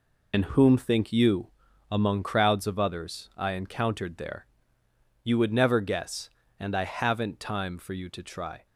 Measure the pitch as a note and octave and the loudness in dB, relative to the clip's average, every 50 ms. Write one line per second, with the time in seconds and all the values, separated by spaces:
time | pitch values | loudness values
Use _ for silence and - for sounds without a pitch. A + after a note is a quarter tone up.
0 | _ _ _ _ _ _ - G2+ G2 - - C#3+ C3+ C3 C3 B2 - - A#2 A2+ | _ _ _ _ _ _ 0 0 0 2 4 6 8 8 6 4 4 2 2 2
1 | G#2 - - A#2 A#2+ A#2 G2+ F2 F2+ - _ _ _ _ _ _ _ _ G#2 G#2 | 2 2 2 4 6 6 4 2 -4 -10 _ _ _ _ _ _ _ _ 0 0
2 | G#2 G#2 G2 G2+ F#2 - - A2+ G#2+ G#2+ G#2+ G2+ - G#2+ F#2+ G2+ G2+ F#2+ F2 E2+ | 2 2 0 -2 -4 0 2 4 4 4 4 2 -2 -4 -2 0 -2 -2 -2 -6
3 | E2 - - - - _ _ - F#2+ F#2+ F#2+ F#2 F#2 - - - A2+ A2+ G#2 - | -10 -10 -12 -14 -16 _ _ -6 -4 -4 -4 -6 -8 -8 -4 -2 -2 -2 -2 -4
4 | G2+ F2+ E2 - D2+ - - - - _ _ _ _ _ _ _ _ _ _ _ | -6 -10 -8 -10 -10 -10 -10 -12 -16 _ _ _ _ _ _ _ _ _ _ _
5 | _ _ _ _ _ A#2 A#2 A#2 A#2 A2 G#2+ B2 B2+ B2 A#2+ A2+ G2+ F#2 G2 F2 | _ _ _ _ _ 0 2 2 2 2 4 4 4 4 4 2 2 0 -4 -4
6 | - - - - - - _ _ _ _ _ _ G2 G2 G2 F#2+ F#2 - - - | -4 -8 -10 -12 -12 -14 _ _ _ _ _ _ -6 -4 -2 -2 -2 -4 -4 -2
7 | B2 A#2+ A#2 A2 A#2 G#2 E2+ _ - - G#2+ G2+ F#2+ F#2 F2+ E2+ - - F#2+ F#2 | -2 0 0 0 -4 -6 -6 _ -10 -6 -6 -6 -6 -6 -8 -10 -10 -10 -8 -8
8 | F2+ F2+ - - F2+ - - G2 F2 D#2 C#2+ - _ _ _ | -8 -10 -12 -14 -16 -14 -10 -10 -10 -10 -10 -14 _ _ _